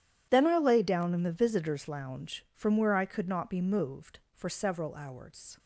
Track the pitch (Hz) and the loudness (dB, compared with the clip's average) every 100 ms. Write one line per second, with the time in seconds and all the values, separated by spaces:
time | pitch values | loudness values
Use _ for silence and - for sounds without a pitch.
0 | _ _ _ 254 311 339 285 233 196 180 | _ _ _ 4 6 4 4 4 4 0
1 | 175 175 175 170 233 214 160 143 - 143 | 2 0 -2 0 2 2 -2 -4 -6 -8
2 | 135 131 156 - _ _ 214 214 214 196 | -8 -10 -10 -14 _ _ 0 2 2 2
3 | 190 - 180 180 - 180 185 202 139 139 | 0 -4 -4 -4 -4 -2 0 0 -2 -6
4 | - - _ _ 180 - 202 175 156 - | -18 -20 _ _ -8 -2 -4 -2 -6 -8
5 | 143 127 - - - - | -14 -14 -18 -20 -20 -20